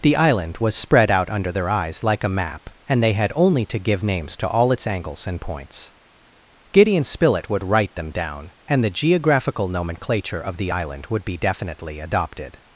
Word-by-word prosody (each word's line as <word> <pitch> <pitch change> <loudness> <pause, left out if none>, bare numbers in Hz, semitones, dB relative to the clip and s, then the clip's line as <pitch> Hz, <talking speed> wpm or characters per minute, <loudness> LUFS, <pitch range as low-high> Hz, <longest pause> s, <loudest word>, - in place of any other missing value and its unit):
The 150 -1 +5
island 115 - +2
was 110 -1 +3
spread 110 -2 +6
out 95 -2 +3
under 95 -4 -3
their 95 -1 -3
eyes 95 -2 -2
like 110 -1 +1
a 105 - 0
map, 90 -6 -5 0.2
and 125 -4 +2
they 110 -2 +4
had 105 -1 0
only 170 - +4
to - - -5
give 100 0 -1
names 95 -8 -2
to - - -3
all 120 +3 +3
its 125 -2 0
angles 85 -8 -3
and 90 -2 -6
points. 70 -4 -7 0.8
Gideon 200 -4 +6
Spilett 160 +3 +2
would 100 -2 -2
write 105 -1 +1
them 80 -2 -7
down, 80 0 -7 0.2
and 135 -5 +3
the 105 - 0
geographical 150 - +2
nomenclature 90 +3 -4
of 95 -3 -7
the 90 -1 -4
island 75 -6 -5
would 110 -4 -3
be 90 -3 -6
definitely 80 -1 -4
adopted. 80 +2 -5
100 Hz, 195 wpm, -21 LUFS, 85-115 Hz, 0.8 s, spread